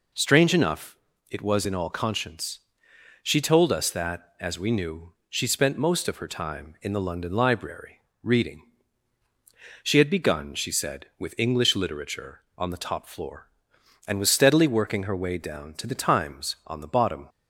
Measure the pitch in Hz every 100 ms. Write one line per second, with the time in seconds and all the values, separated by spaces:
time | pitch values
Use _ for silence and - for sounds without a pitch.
0 | _ - - 143 170 175 90 76 - _
1 | _ _ _ 107 101 104 98 92 82 -
2 | 113 101 - 80 - - _ _ _ -
3 | - _ - 151 143 160 175 82 - 90
4 | 85 87 _ _ 90 85 101 113 85 80
5 | 85 _ _ - 123 - 139 127 156 175
6 | - - 82 - 80 73 76 - 101 101
7 | 92 87 87 98 127 113 82 85 - -
8 | _ _ 107 120 85 73 _ _ _ _
9 | _ _ _ _ _ _ - - - 147
10 | 147 190 131 80 71 71 - - 73 69
11 | - _ 87 - 117 123 120 101 90 76
12 | 71 - 69 71 _ - 90 87 - 90
13 | - - 73 71 _ _ _ _ _ _
14 | - 101 101 - 139 156 160 113 104 104
15 | 98 95 92 90 80 76 76 78 - -
16 | - 127 76 67 - - - 76 76 123
17 | 110 73 71 _